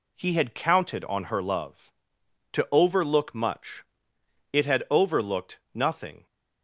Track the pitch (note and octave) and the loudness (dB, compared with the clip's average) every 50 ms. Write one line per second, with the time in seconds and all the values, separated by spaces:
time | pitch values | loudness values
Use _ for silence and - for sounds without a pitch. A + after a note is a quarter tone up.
0 | _ _ _ - - F3+ E3+ D#3+ C#3+ A#2 _ - - E3 F3 F#3 F3+ - - F#2+ | _ _ _ -6 -4 -2 0 0 -2 -2 _ -4 2 4 4 4 2 0 -8 -8
1 | F2+ - G2 G2 F#2 - A2+ G2+ F#2 F#2+ F#2+ F2 D#2 C#2+ _ _ - _ _ _ | -6 -4 -6 -6 -4 -4 -4 -4 -2 -2 -2 -4 -4 -8 _ _ -20 _ _ _
2 | _ _ _ _ _ _ _ _ _ _ - - C3 - C#3+ D3 F3 F3+ E3+ F#3+ | _ _ _ _ _ _ _ _ _ _ -4 -2 -2 4 4 4 4 6 2 0
3 | E3+ D3 D3+ D3 D3 - - A2+ A#2 G#2+ E2 - - - - - - _ _ _ | 0 2 2 0 0 0 -6 -4 -4 -4 -4 -6 -14 -18 -18 -18 -20 _ _ _
4 | _ _ _ _ _ _ _ _ _ _ - D3 C#3 D3 C#3 B2+ A#2+ _ D3 E3 | _ _ _ _ _ _ _ _ _ _ -2 0 0 2 -2 -2 0 _ 2 2
5 | F#3+ F#3 D#3 C3 G#2+ G2+ G2 F#2 - - - _ _ _ _ A#2 C3 D#3 D#3+ - | 2 2 0 -2 0 0 -4 -4 -4 -8 -20 _ _ _ _ -2 -2 -2 -2 -6
6 | - D#2+ - E2+ E2+ _ _ _ _ _ _ _ | -14 -14 -14 -18 -20 _ _ _ _ _ _ _